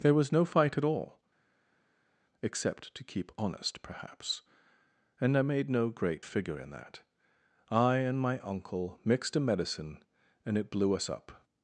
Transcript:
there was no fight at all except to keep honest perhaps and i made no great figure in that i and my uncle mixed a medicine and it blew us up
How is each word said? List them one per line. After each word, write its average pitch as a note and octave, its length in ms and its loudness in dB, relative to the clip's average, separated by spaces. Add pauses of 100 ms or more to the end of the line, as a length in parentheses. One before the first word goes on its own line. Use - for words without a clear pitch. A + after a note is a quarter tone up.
there D3 120 6
was D3 180 4
no E3 140 6
fight D3+ 340 4
at D3 80 0
all D3 340 -2 (1200)
except - 520 -4
to - 100 -18
keep - 340 -6
honest - 440 -4
perhaps - 600 -10 (800)
and C#3 180 4
i C3+ 40 4
made C#3 280 0
no A#2 200 2
great F2+ 360 -4
figure F2 360 -4
in C#2 120 -12
that - 300 -16 (680)
i A#2+ 280 4
and C3 220 0
my B2+ 200 0
uncle F#2 640 -6
mixed B2 320 2
a E3 40 4
medicine F2+ 640 -2 (400)
and G#2+ 140 0
it G#2 140 -2
blew G2 220 4
us F#2 180 -2
up - 360 -10 (180)